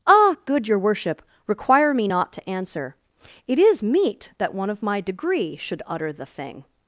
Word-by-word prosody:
"Ah, 400 0 +8
good 275 -4 -1
your 215 -2 +2
worship, 195 -5 -1 0.3
require 265 +8 +4
me 225 -6 0
not 185 -2 -1
to - - -11
answer. 175 -8 -6 0.5
It 255 +5 0
is 400 - +6
meet 345 - 0
that - - -3
one 195 +1 -4
of 210 +1 -6
my 205 -1 -1
degree 330 - -3
should - - -7
utter 155 -2 -5
the 135 - -13
thing." 135 -1 -14
210 Hz, 185 wpm, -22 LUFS, 180-290 Hz, 0.5 s, Ah